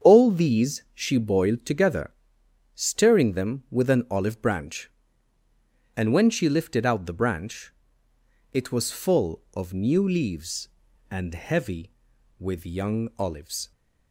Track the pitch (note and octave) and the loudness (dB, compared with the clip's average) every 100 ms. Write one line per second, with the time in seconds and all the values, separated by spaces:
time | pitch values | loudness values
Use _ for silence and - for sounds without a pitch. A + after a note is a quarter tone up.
0 | E3+ G#3+ B3 E3+ E3 A2 C3 - _ - | 10 10 8 2 2 2 0 -4 _ -10
1 | - C3 G#2+ F#2+ F#2+ A#2+ - D3 F#3+ G2+ | -2 -2 2 2 2 0 -4 0 0 0
2 | - _ _ _ _ _ _ - - - | -8 _ _ _ _ _ _ -8 -6 2
3 | A3 A3 A#2 F2+ G2 C3+ _ A#2+ B2 B2+ | 4 6 4 0 -4 -6 _ -2 2 2
4 | A#2 G2 G2+ A#2 A#2 F#2 D2+ - - _ | 0 -2 -2 -2 -4 -4 -8 -16 -18 _
5 | _ _ _ _ _ _ _ _ _ - | _ _ _ _ _ _ _ _ _ -4
6 | A2 C#3+ A3+ G#3+ D#3+ D3+ - A#2 A#2+ A2+ | 0 4 2 2 0 0 -2 -2 0 -2
7 | F2 F2 A#2+ E2 G#2 - - _ _ _ | -6 -4 -2 -2 -10 -14 -20 _ _ _
8 | _ _ _ _ _ C3 B2+ B2 - - | _ _ _ _ _ -6 -2 -4 -4 -4
9 | - E3+ F2 E2 _ - F2+ F#2 A2 F3 | 0 2 0 -6 _ -10 -8 -4 0 0
10 | G3 F3 A#2+ D#2+ D#2+ - - _ _ _ | 0 -2 -4 -6 -10 -12 -12 _ _ _
11 | _ F#2+ F2+ E2+ - E3+ - E2+ E2+ _ | _ -8 -8 -10 -4 -4 -4 -10 -12 _
12 | _ _ _ _ F#2 F2+ E2+ F2+ G2+ A2 | _ _ _ _ -8 -6 -6 -6 -4 -4
13 | A2+ - F#2+ D2+ - - - _ _ _ | -6 -6 -8 -8 -12 -14 -14 _ _ _
14 | _ | _